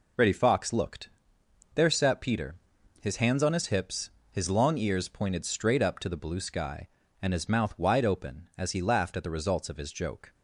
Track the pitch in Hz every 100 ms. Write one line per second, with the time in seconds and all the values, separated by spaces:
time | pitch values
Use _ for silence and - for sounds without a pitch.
0 | _ - 110 90 123 95 - 113 80 -
1 | - _ _ _ _ _ _ - 165 -
2 | 139 - - 104 71 85 _ _ - _
3 | 107 - 117 135 151 165 - 98 92 -
4 | - _ _ - 87 98 135 156 107 92
5 | 90 - 101 87 - - 110 131 95 -
6 | 98 82 78 87 - 87 73 73 - _
7 | _ _ 95 87 - 113 107 - 87 123
8 | 113 92 69 71 87 - 92 95 90 117
9 | 87 - 82 80 87 90 - 76 71 -
10 | 82 53 - _